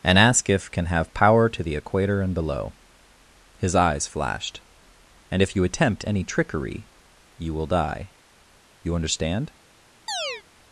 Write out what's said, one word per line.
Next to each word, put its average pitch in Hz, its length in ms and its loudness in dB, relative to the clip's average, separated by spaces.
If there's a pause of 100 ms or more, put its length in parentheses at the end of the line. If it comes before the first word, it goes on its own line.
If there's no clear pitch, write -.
And 92 140 4
ask 117 320 6
if 98 220 0
can 87 160 -2
have 85 260 0
power 113 360 6
to 104 140 -6
the 80 120 -4
Equator 98 460 -2
and 92 120 -2
below." 71 400 -4 (840)
His 90 180 -2
eyes 82 320 2
flashed. - 540 -6 (680)
"And 95 140 2
if - 120 -2
you 92 80 2
attempt 107 440 0
any 104 160 -2
trickery - 640 -6 (480)
you 82 160 -6
will 78 140 -4
die. 80 440 -2 (720)
You 85 120 -2
understand?" 85 560 -4 (1200)